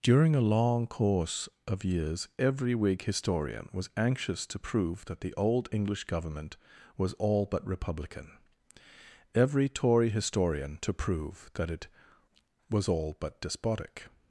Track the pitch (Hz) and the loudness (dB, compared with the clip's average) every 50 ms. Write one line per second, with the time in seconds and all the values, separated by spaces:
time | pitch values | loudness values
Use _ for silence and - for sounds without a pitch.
0 | - 123 120 139 160 160 151 135 117 107 107 110 117 120 120 120 117 - - - | 6 6 6 8 6 6 6 4 4 4 4 4 4 4 2 2 -2 -4 0 2
1 | 113 101 101 92 80 82 - - - - _ _ _ - 95 92 - 92 90 87 | 2 4 4 2 0 -2 -4 -8 -8 -10 _ _ _ -6 -4 -2 0 0 0 0
2 | 78 78 80 95 - - _ - 127 135 135 135 127 123 120 113 104 101 95 92 | 0 -2 -4 -6 -8 -10 _ 0 0 0 0 0 -2 0 0 2 2 2 2 2
3 | - - 101 - - - 90 80 76 - - 55 - - - 90 95 - _ - | -2 -4 -4 -2 0 0 0 0 0 -4 -6 -8 -12 -8 -6 -6 -6 -4 _ 0
4 | 110 123 127 - - - 87 - - _ - - - - - 113 92 82 85 101 | 0 0 0 0 -2 -4 -4 -6 -6 _ -10 -10 -8 -2 0 0 0 0 -2 -6
5 | - - - - - - - - 101 110 120 123 120 - - 107 101 101 104 - | -8 -10 -10 -6 -8 -6 -2 0 0 2 2 0 -2 -2 -2 -2 0 -2 -2 -4
6 | - - 87 82 80 80 76 76 78 76 - - _ - - - - - - - | -4 -4 -4 -4 -4 -4 -8 -8 -10 -12 -14 -18 _ -20 -20 -20 -20 -16 -4 -2
7 | 95 92 - _ 107 104 107 104 101 - - - - - 92 - - - 80 76 | -2 -2 -2 _ 0 2 2 2 2 0 -2 -4 -2 -4 -6 -4 -4 -6 -6 -6
8 | 76 - - - - - - - _ _ _ _ _ _ - - - - - - | -8 -10 -12 -14 -16 -16 -20 -20 _ _ _ _ _ _ -20 -20 -20 -20 -20 -20
9 | - - - - _ _ - 120 123 131 147 139 139 135 - - - 123 117 117 | -20 -20 -20 -20 _ _ 2 2 2 4 4 2 2 2 0 2 4 4 6 6
10 | 117 113 101 110 - - - 104 90 85 78 71 69 71 73 - - - 90 - | 4 4 2 0 -2 0 0 2 2 2 2 -2 -4 -6 -8 -4 -4 -4 -4 -2
11 | - - 92 78 76 - - - - - _ - 85 82 82 80 - - _ - | -2 -2 -2 -2 -2 -6 -10 -14 -20 -12 _ -4 -4 -4 -4 -8 -10 -16 _ -20
12 | - - - _ _ _ _ _ _ _ _ _ _ _ 107 104 95 - 90 80 | -20 -20 -20 _ _ _ _ _ _ _ _ _ _ _ 0 0 2 2 0 0
13 | 78 78 76 _ - 73 - _ - 90 - - - 117 110 - - - _ - | 0 -4 -6 _ -8 -8 -6 _ -8 -8 -8 -4 -4 -4 -4 -4 -6 -12 _ -18
14 | - - _ _ _ _ | -18 -18 _ _ _ _